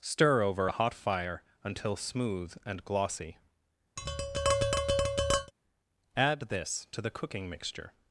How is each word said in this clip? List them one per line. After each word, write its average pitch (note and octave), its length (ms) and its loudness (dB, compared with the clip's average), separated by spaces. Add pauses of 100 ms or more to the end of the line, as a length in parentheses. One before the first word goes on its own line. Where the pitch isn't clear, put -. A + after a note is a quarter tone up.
Stir C#3+ 400 6
over F#2+ 260 4
a F#2+ 60 4
hot A2+ 240 2
fire F2+ 500 -2 (220)
until G#2+ 320 -2
smooth G2 580 -4 (120)
and F#2+ 180 -6
glossy. G2 540 -2 (2750)
Add C#3+ 260 2 (100)
this - 420 -4
to - 80 -6
the G#2 100 -2
cooking - 380 -6
mixture. - 460 -10 (160)